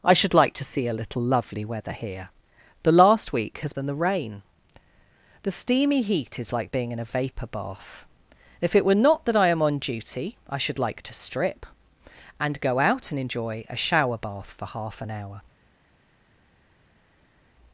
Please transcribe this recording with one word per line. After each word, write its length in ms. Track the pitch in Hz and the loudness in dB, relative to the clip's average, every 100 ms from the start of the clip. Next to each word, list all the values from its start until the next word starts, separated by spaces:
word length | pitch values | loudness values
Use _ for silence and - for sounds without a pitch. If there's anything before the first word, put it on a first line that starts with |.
"I 100 | - | 6
should 200 | 185 185 | 4 6
like 220 | 170 139 | 4 4
to 80 | - | 2
see 240 | 135 147 120 | 2 2 0
a 80 | |
little 260 | 113 110 123 | -4 -4 -2
lovely 420 | 120 127 - 104 | 2 0 0 -8
weather 280 | 107 110 - | -6 -8 -8
here. 380 | - 107 92 92 _ _ _ _ _ | -10 -8 -10 -14 _ _ _ _ _
The 100 | 160 | 4
last 420 | 170 190 220 - | 8 8 6 2
week 260 | 127 107 - | -2 -4 -4
has 120 | 151 | -6
than 160 | - 139 | -4 -6
the 80 | |
rain 480 | 143 175 196 113 101 _ _ _ - _ _ _ _ _ _ | -2 -2 -2 -6 -12 _ _ _ -20 _ _ _ _ _ _
the 80 | 196 | -2
steamy 520 | - - 254 285 285 | 0 2 2 2 2
heat 360 | 208 185 120 - | 0 -2 -2 -8
is 140 | 117 | -4
like 180 | 120 101 | -4 -2
being 200 | 127 120 | -4 -4
in 80 | 117 | -6
a 60 | |
vapour 420 | 113 127 131 - 117 | -4 -4 -4 -6 -8
bath. 580 | 107 98 95 - - - _ _ - _ - | -8 -10 -12 -16 -20 -20 _ _ -20 _ -4
If 140 | 175 | 2
it 100 | 208 | 4
were 80 | 190 | 4
not 320 | 196 269 320 | 4 4 4
that 100 | - | 2
I 120 | 220 180 | 2 4
am 160 | 165 | 4
on 160 | 151 143 | 2 0
duty, 580 | - 113 - 127 170 - - | -4 -6 -6 -6 -8 -10 -10
I 120 | 139 | -6
should 180 | - 131 | -4 -2
like 240 | 117 - | -4 -4
to 140 | - | -8
strip, 500 | - - 127 175 - - _ _ _ - - - _ | -4 -4 -2 -4 -4 -20 _ _ _ -20 -20 -20 _
and 220 | 147 143 | -4 -2
go 180 | 135 127 | 0 2
out 300 | 156 254 - | 2 0 -4
and 100 | 143 | -6
enjoy 460 | 127 123 113 110 - | -4 -6 -6 -8 -8
a 100 | 117 | -6
shower 420 | - 165 131 113 | 2 2 2 -2
bath 340 | 107 101 - | -6 -10 -14
for 140 | - 101 | -14 -10
half 340 | 117 107 - | -8 -8 -10
an 80 | 107 | -10
hour." 320 | 107 101 101 _ _ _ _ _ _ _ _ _ _ _ _ _ _ _ _ _ _ _ _ _ _ - | -10 -10 -14 _ _ _ _ _ _ _ _ _ _ _ _ _ _ _ _ _ _ _ _ _ _ -20